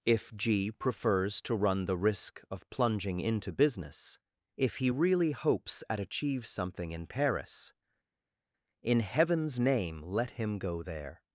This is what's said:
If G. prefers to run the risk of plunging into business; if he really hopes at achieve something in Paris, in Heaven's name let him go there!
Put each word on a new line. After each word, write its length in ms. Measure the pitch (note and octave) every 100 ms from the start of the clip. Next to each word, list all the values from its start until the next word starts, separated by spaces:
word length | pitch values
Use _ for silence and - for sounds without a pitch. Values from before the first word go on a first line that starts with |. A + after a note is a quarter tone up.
If 280 | - A2+ -
G. 360 | G#2+ A#2+ G2+ G2+
prefers 680 | - C3 - A#2 F#2+ F#2+ -
to 120 | -
run 300 | A2 G2+ F#2+
the 120 | F#2 F2+
risk 440 | G#2 G2+ - - -
of 180 | F#2+ -
plunging 480 | - A#2+ G#2+ G2 F2+
into 320 | F2 A2 G2
business; 680 | E2 D3 A2+ D2+ - - - _ _ _ -
if 200 | B2+ -
he 120 | B2+
really 440 | B2 F3+ F3+ E3
hopes 520 | C#3+ D#3 G#2+ - - -
at 100 | G#2
achieve 480 | G2 - C#3+ C3 A2+
something 460 | - F#2 F#2 E2
in 120 | E2
Paris, 680 | E2 C3 C#3+ E2+ - - - _ _ _ _ _ _ _ _ _ _ _
in 160 | A2+ A#2
Heaven's 600 | G#2 C#3 E3 E3 D#3 B2
name 440 | B2 B2+ F2 D#2+
let 280 | D#2+ G2+ B2
him 280 | - A2 G2+
go 240 | F#2 E2+
there! 400 | E2+ D#2+ C#2+ C#2+ _